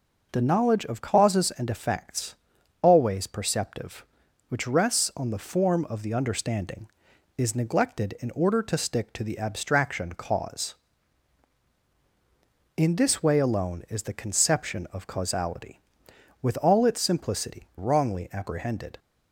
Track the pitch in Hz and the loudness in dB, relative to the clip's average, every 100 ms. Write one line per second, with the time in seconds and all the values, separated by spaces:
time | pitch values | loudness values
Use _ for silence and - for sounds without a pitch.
0 | _ _ _ 123 123 185 240 220 - 117 | _ _ _ -2 2 2 2 0 -2 -8
1 | - 202 202 185 175 - 117 110 - 101 | 2 6 6 6 0 -2 -4 -2 -2 -2
2 | - - - - _ _ _ _ 170 175 | -4 -10 -10 -14 _ _ _ _ 8 8
3 | 117 98 - - - 110 95 - - - | 6 -2 -6 -6 -2 -2 -4 -8 -12 -14
4 | - _ _ _ _ 120 127 143 226 - | -20 _ _ _ _ -6 2 2 2 0
5 | - - 127 104 - 180 190 175 156 110 | -2 -4 -4 -4 -4 0 2 2 -2 -6
6 | 104 113 131 101 - 113 90 - 110 _ | -2 -2 0 -2 -2 -4 -4 -10 -16 _
7 | _ _ _ - 120 123 117 175 254 - | _ _ _ -4 -2 -2 0 2 0 -2
8 | 98 - 120 139 180 226 214 160 - 117 | -4 -4 -8 0 2 2 0 -4 -2 -4
9 | - - 110 107 107 104 - 143 135 - | -4 -6 -6 -4 -6 -6 2 2 2 -4
10 | 87 87 - 107 - - - - _ _ | -8 -10 -2 -2 -2 -8 -10 -10 _ _
11 | _ _ _ _ _ _ _ _ _ _ | _ _ _ _ _ _ _ _ _ _
12 | _ _ _ _ _ _ _ - 160 170 | _ _ _ _ _ _ _ 0 2 4
13 | 269 - 160 147 131 107 90 85 - 110 | 2 2 4 4 4 2 -2 -6 -8 -8
14 | - - 107 - - 151 - - - 90 | -8 -8 -4 0 2 2 -2 -8 -8 -10
15 | - 98 92 95 87 - - - _ _ | -8 -6 -4 -2 -4 -6 -14 -20 _ _
16 | - - _ _ 127 - 156 202 240 226 | -20 -20 _ _ -2 2 4 6 4 2
17 | - 170 - 101 - - - - 101 151 | 0 0 -2 -4 -6 -12 -18 -8 0 2
18 | 135 92 87 98 95 85 120 107 - - | 2 -4 -6 -8 -6 -6 -4 -6 -8 -16
19 | _ _ _ | _ _ _